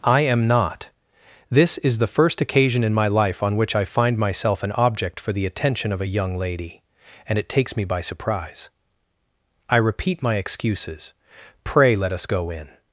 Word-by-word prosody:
I 125 +3 +5
am 120 -6 +2
not. 115 -8 0 0.6
This 155 +6 +6
is 125 -5 +2
the 115 - +2
first 155 +8 +2
occasion 130 -3 +3
in 110 -1 0
my 110 -1 +2
life 105 -3 0
on 100 0 0
which 110 0 0
I 105 -2 +1
find 120 +4 +1
myself 100 -1 0
an 100 - -3
object 110 -5 0
for 110 - -5
the 100 -1 -3
attention 110 +3 -2
of 95 -1 -4
a 95 - -3
young 95 -2 -3
lady, 90 -2 -7 0.5
and 110 - 0
it 105 - -3
takes 130 -3 0
me 105 - -1
by 90 -2 -4
surprise. 90 - -4 1.0
I 125 - +4
repeat 125 - -1
my 115 -3 +1
excuses; 95 -5 -2 0.5
pray 135 -6 +5
let 95 -2 -2
us 90 - +1
go 90 -4 -2
in." 80 -4 -11
105 Hz, 185 wpm, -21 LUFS, 95-120 Hz, 1.0 s, This